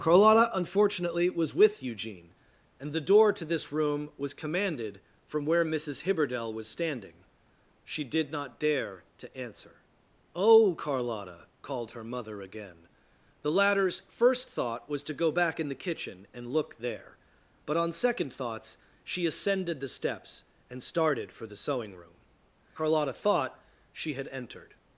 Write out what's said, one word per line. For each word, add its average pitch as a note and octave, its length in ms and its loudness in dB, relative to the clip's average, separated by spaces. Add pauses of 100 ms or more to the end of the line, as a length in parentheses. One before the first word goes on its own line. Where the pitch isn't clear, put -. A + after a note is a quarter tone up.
Carlotta G#3+ 560 8
unfortunately F3 720 2
was E3+ 240 -2
with F#3+ 300 4
Eugene G2+ 500 -8 (460)
and D3 120 -8
the D3 160 -4
door G#3 240 8
to F#3+ 140 -4
this D#3 260 -2
room D3 460 0
was C#3 160 -4
commanded D3+ 680 -4 (240)
from D3 220 -4
where E3 180 4
Missus D#3 380 -2
Hibberdell B2+ 500 0
was A2 160 -6
standing. B2+ 580 -6 (580)
She - 200 -6
did C#3 280 -2
not C#3+ 280 -8
dare A#2+ 460 -2 (140)
to - 180 -14
answer. - 440 -12 (520)
"Oh, G#3+ 400 6
Carlotta," A#2 760 -4 (120)
called A#2+ 300 -6
her A#2 120 -10
mother A2 380 -8
again. F#2+ 460 -12 (560)
The D3+ 80 0
latter's G3 480 2
first - 500 2
thought B2 400 -4
was C#3+ 140 -2
to C#3+ 180 -4
go E3 100 4
back E3 280 0
in D3 100 -4
the C#3 140 -8
kitchen G2+ 500 -6
and A#2+ 180 -8
look D3+ 260 -2
there, A2+ 420 -8 (480)
but D3+ 100 0
on E3+ 140 0
second G#3 420 0
thoughts A#2 460 -6 (240)
she F3 240 -2
ascended F3 540 0
the C3 140 -4
steps - 500 -6 (220)
and B2+ 140 -10
started C#3 500 0
for - 140 -12
the G2+ 120 -10
sewing A2+ 380 -4
room. E2+ 300 -20 (480)
Carlotta D#3 400 0
thought D#3 500 0 (280)
she - 220 -4
had C3 160 -6
entered. A#2+ 460 -12 (240)